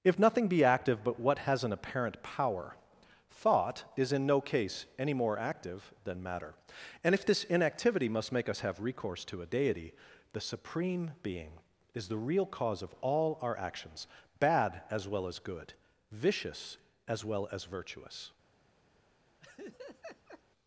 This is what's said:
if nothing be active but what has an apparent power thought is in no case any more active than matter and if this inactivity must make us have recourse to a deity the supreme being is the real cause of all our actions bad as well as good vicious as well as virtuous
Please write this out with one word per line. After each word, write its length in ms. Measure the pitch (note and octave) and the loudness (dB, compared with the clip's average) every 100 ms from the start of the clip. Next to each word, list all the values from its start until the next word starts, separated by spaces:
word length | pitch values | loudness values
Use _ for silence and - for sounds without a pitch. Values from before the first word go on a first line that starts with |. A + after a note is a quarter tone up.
if 140 | F#3 F3+ | 4 8
nothing 300 | A3 A#3 G#3+ | 6 6 4
be 160 | F3 | 8
active 400 | B2+ B2+ - A2+ | 8 8 4 2
but 160 | A2 A#2 | 0 2
what 200 | A#2+ C#3+ | 2 2
has 240 | - C3+ | 2 2
an 80 | B2 | 0
apparent 520 | G2 - C3 A#2 - | -2 -4 -2 -4 -6
power 520 | - - C3 F#2+ D2+ - _ _ - - _ | -10 -2 0 0 -8 -16 _ _ -20 -20 _
thought 560 | - A3 D3 F#2+ - - | 0 4 4 4 -4 -8
is 160 | - B2+ | -2 0
in 140 | C#3 | 2
no 160 | C#3 C#3 | 4 2
case 440 | C#3 C#3 F#2+ - - - | 4 0 0 -4 -12 -4
any 160 | C#3+ | -2
more 240 | C3+ A2+ G#2 | 0 0 0
active 560 | A#2+ D3+ F#2 F#2 - - | -4 -6 -8 -10 -14 -12
than 180 | - F2+ | -8 -8
matter 320 | F#2 F2 D#2 - - - - - | -6 -6 -8 -16 -20 -18 -18 -2
and 100 | E3+ | 2
if 100 | G3 | 2
this 200 | - G3+ | 2 0
inactivity 680 | - F3 D#3 - A#3+ G3 A#2+ | 2 2 2 2 0 2 0
must 220 | A2+ - | 0 0
make 180 | B2 A#2 | -2 -2
us 120 | G2+ | -2
have 200 | G#2+ F#2 | -4 -2
recourse 460 | A2+ - G#2 F2 - | -6 -4 -6 -6 -8
to 160 | F#2 | -10
a 40 | E2+ | -2
deity 480 | B2 C#3 F2+ D#2+ - - - _ | 0 2 0 -6 -16 -20 -20 _
the 80 | - | -10
supreme 720 | - - - D#3+ F3+ F3+ E3 C3+ | -8 -10 -8 -4 -2 -4 -6 -6
being 360 | G#2 F2+ D#2 D2+ _ _ _ | -6 -6 -10 -16 _ _ _
is 140 | A#2 G2 | -12 -6
the 80 | A2 | -4
real 300 | A#2+ F#3 F#3+ | 0 0 0
cause 360 | - A#2 G2 | -2 -2 -2
of 120 | F#2+ - | -8 -4
all 360 | C3 D3+ D#3+ D#3 | 0 2 2 0
our 160 | B2 G2+ | -4 -2
actions 500 | F2+ - - - - - _ _ | -4 -8 -14 -16 -18 -20 _ _
bad 420 | C#3+ D#3+ G#2+ F2+ - | 4 4 2 -2 -6
as 160 | G#2+ F#2+ | -6 -2
well 220 | G2+ F#2 | -2 -2
as 100 | E2+ | -6
good 360 | - F2 D2+ - _ _ _ | -8 -10 -10 -20 _ _ _
vicious 680 | G#2+ B2+ - F2 - - - _ _ - | -2 0 0 -6 -10 -14 -16 _ _ -6
as 200 | A2 G#2 | -6 -2
well 240 | G#2 G2+ | -4 -4
as 140 | G2 - | -8 -8
virtuous 680 | F#2 D#2+ - - - - _ _ _ _ _ _ _ _ _ _ _ - - F#4+ - C5+ - E5 - _ E4 _ _ | -10 -10 -14 -14 -16 -16 _ _ _ _ _ _ _ _ _ _ _ -20 -16 -16 -14 -18 -16 -18 -18 _ -20 _ _